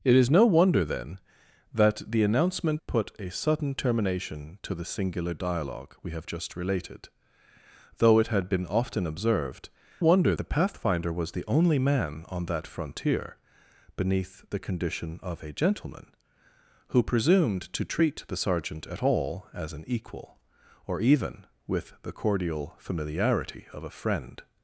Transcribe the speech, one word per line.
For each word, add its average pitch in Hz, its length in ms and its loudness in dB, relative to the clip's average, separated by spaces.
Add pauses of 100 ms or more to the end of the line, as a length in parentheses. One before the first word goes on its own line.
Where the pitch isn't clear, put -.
It 127 120 8
is 127 160 6
no 202 160 8
wonder, 165 360 4
then, 73 360 -4 (520)
that 107 360 4
the 110 160 2
announcement 151 640 0
put - 340 -2
a 90 100 -6
sudden 151 420 -2
termination 92 880 -2
to - 120 -4
the 82 80 -6
singular 87 500 -2
dialogue 76 720 -4
we 78 80 -6
have 80 160 -8
just - 300 -8
related, 90 500 -4 (920)
though 113 200 8
it 107 80 4
had 95 220 0
been 90 180 0
often 104 400 -2
observed 80 600 -2 (300)
wonder 165 380 4
the - 80 -6
Pathfinder 90 680 0
was 85 180 -2
the - 160 -6
only 156 320 4
man 95 480 0
on 87 200 -4
that 80 200 -2
frontier, 80 720 -4 (580)
beneath 95 540 -2
the 101 100 -4
condition 82 640 -4
of 87 200 -6
a 76 100 -10
gentleman, - 600 -2 (720)
who 127 140 4
presumed 120 720 2
to - 120 -2
treat - 420 -2
the 92 100 -4
Sergeant 80 480 -2
at 87 160 -8
all 92 520 -2
as 80 180 -6
an 78 160 -10
equal, - 520 -8 (480)
or 90 120 -2
even 104 480 2 (220)
with 92 240 -2 (100)
the 90 100 -8
cordial 85 680 -2
familiarity 85 920 -4
of 80 140 -12
a 78 60 -8
friend. 71 520 -6 (200)